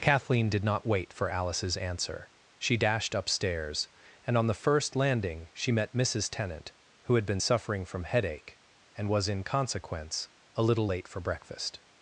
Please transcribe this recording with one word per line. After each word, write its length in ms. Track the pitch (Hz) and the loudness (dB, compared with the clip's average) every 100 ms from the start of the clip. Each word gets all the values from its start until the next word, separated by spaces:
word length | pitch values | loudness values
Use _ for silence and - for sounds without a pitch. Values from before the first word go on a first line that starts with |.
Kathleen 480 | - 143 - 123 110 | 4 4 4 2 4
did 140 | 104 | 2
not 220 | 104 104 | 2 0
wait 280 | 113 101 90 | 2 0 0
for 160 | - 92 | -4 -2
Alice's 480 | 92 90 87 92 87 | 0 -2 -2 -2 -2
answer. 540 | 92 90 - 85 - _ _ _ | -4 -4 -6 -8 -12 _ _ _
She 180 | - | 0
dashed 380 | 117 107 110 - | 4 4 2 0
upstairs, 760 | 104 - - 98 85 76 76 - - - - | -2 -2 0 0 0 -4 -6 -8 -14 -20 -10
and 100 | - | 0
on 120 | 120 113 | 2 2
the 100 | 107 | 2
first 380 | - 147 - | 2 2 2
landing 540 | 131 135 120 95 80 82 | 0 2 2 0 -4 -12
she 180 | - - | -4 0
met 220 | 113 107 | 2 2
Missus 340 | 123 127 110 - | 0 0 0 -4
Tennant, 460 | - 98 78 - - _ _ | -4 -6 -6 -12 -18 _ _
who 120 | - | 2
had 100 | 120 | 2
been 160 | 104 98 | 2 -2
suffering 440 | - 120 - 101 | 2 2 2 -4
from 200 | 90 95 | -4 -6
headache, 560 | 82 123 95 76 - - _ _ _ - | 0 0 0 -6 -14 -20 _ _ _ -6
and 140 | 104 | 0
was 180 | 104 98 | 2 2
in 160 | 98 | -2
consequence 840 | 92 139 131 95 - 85 78 - - _ _ - | -2 -2 -2 -4 -6 -8 -6 -8 -8 _ _ 0
a 80 | |
little 240 | 113 113 107 | 2 2 2
late 220 | 92 - | -2 -6
for 120 | 95 | -6
breakfast. 600 | 87 85 - - - - _ _ | -4 -4 -8 -10 -10 -10 _ _